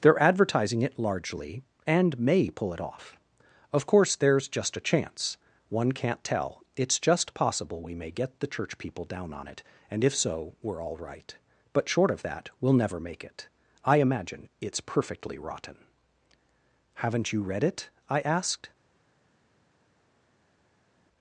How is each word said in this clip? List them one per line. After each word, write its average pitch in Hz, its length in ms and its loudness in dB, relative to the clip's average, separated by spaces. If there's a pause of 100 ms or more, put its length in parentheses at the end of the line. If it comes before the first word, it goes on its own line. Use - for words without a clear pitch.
They're 147 200 6
advertising 147 600 4
it 139 160 -2
largely 95 640 -4 (240)
and 165 320 2
may 139 300 2
pull 98 240 -4
it 85 80 -8
off. - 340 -10 (560)
Of 147 140 0
course, 196 300 6
there's 139 320 2
just - 280 -4
a 107 80 -8
chance. - 540 -2 (320)
One 117 220 0
can't 127 320 -4
tell. 82 380 -4 (140)
It's - 240 -2
just - 340 2
possible 87 480 -2
we 85 160 -10
may 82 160 -8
get 127 280 -6
the - 80 -4
church - 300 -8
people 85 280 -10
down 90 280 -8
on 69 140 -12
it 67 160 -16 (280)
and 107 120 0
if 135 120 4
so 80 480 -4
we're 87 200 -6
all 80 140 -6
right. 80 380 -14 (380)
But - 160 2
short 180 220 4
of - 120 -4
that 78 260 -8 (120)
we'll 131 120 6
never 101 260 4
make 82 240 -10
it. - 260 -16 (360)
I 139 120 6
imagine 127 500 0 (140)
it's - 180 -6
perfectly - 580 -4
rotten." 71 380 -10 (1200)
"Haven't 117 380 -2
you 104 100 0
read 98 220 0
it?" - 240 -4 (200)
I 143 120 0
asked. - 480 -2 (2500)